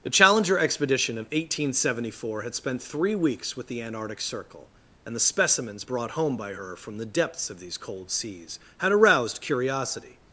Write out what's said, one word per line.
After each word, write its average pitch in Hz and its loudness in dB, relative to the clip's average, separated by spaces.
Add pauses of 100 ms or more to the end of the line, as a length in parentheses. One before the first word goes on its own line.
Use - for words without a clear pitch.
The 123 -4
Challenger 190 6
Expedition 135 0
of 113 -10
eighteen 156 -2
seventy 117 -2
four 110 -4
had 117 -8
spent 127 -4
three 180 0
weeks 160 0
with 127 -10
the 117 -6
Antarctic 110 -8
Circle, - -8 (340)
and 117 -8
the 117 -4
specimens 123 2
brought 120 -4
home 151 2
by 101 -6
her 92 -10
from 107 -12
the 113 -8
depths 147 -2
of 92 -12
these 87 -12
cold 95 -10
seas 90 -8 (180)
had 190 2
aroused 185 6
curiosity. 131 -2 (120)